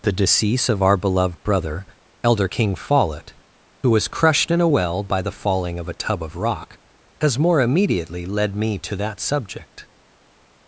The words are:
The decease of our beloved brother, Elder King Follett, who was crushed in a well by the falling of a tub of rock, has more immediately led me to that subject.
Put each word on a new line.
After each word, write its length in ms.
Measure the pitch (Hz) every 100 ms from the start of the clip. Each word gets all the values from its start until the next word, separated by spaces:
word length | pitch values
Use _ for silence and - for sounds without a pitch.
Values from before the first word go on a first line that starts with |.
The 80 | 107
decease 560 | 92 98 - 104 127 -
of 140 | 101
our 160 | 95 98
beloved 460 | 98 92 92 87
brother, 420 | - 95 80 82 98 - _ _
Elder 240 | 120 107
King 320 | 95 - 107 92
Follett, 560 | - 143 90 76 - - _ _ _ _
who 80 | 127
was 200 | 110 -
crushed 420 | - 160 147 -
in 100 | 170
a 80 | 170
well 380 | 131 87 90
by 180 | 98 95
the 100 | 95
falling 460 | - 104 95 87 85
of 100 | 85
a 60 |
tub 260 | 85 - 95
of 140 | 80 82
rock, 420 | 110 87 - - _ _ _ _
has 180 | 151 120
more 220 | 170 160
immediately 640 | 120 151 202 98 80 87 87
led 300 | 104 104 101
me 200 | 110 98
to 180 | - 98
that 240 | 104 101
subject. 680 | - 143 110 - - - - _ _ _ _ _ _ _